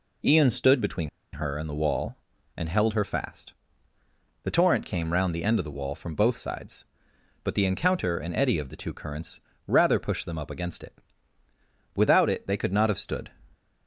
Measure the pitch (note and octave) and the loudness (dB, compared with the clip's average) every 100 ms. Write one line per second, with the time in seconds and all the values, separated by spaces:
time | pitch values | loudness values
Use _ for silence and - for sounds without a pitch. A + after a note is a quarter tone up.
0 | _ _ B2 D#3 C#3 - B2+ C3+ G#2+ - | _ _ 4 6 6 6 4 4 2 -2
1 | D2+ _ _ C#2+ D2+ C#2+ D#2 D2 D2+ C2 | -4 _ _ -6 -4 -2 -4 0 0 0
2 | E2+ C3 _ _ _ - D#2+ G2 A2 G#2+ | -2 -8 _ _ _ -6 -2 2 2 0
3 | G2+ D2+ - - - _ _ _ _ _ | -2 -4 -6 -14 -20 _ _ _ _ _
4 | _ _ _ _ - - F3+ B2 - F2+ | _ _ _ _ -2 2 2 2 -2 -2
5 | E2 F2 F#2 E2 F#2 A2+ D2+ C#2 C#2 C#2+ | 0 0 0 0 0 0 -2 -4 -4 -4
6 | E2+ D#2 A2+ B2 - G1+ - - - _ | -6 0 0 0 -6 -8 -10 -14 -14 _
7 | _ _ _ _ - G#2 F#2+ F#2 F3+ F#3 | _ _ _ _ -4 0 0 0 0 0
8 | F#2 E2+ E2 - C3+ E2+ C2+ - F2+ - | -2 -2 -4 -2 0 0 -4 -8 -8 -8
9 | D#2 D2 - - _ _ - C3 E3+ A2+ | -8 -6 -6 -8 _ _ 0 2 4 0
10 | - F#2+ - D#2+ D2 C#2+ F2 - - _ | 0 -4 -4 -6 -6 -6 -6 -6 -10 _
11 | _ _ _ _ _ _ _ _ _ - | _ _ _ _ _ _ _ _ _ 2
12 | G#2+ F3 C#3+ F#2+ - G2+ G#2 G2 A2 G2 | 4 6 4 0 -2 -2 0 2 2 0
13 | - B1+ - - - _ _ _ | -2 -6 -6 -18 -20 _ _ _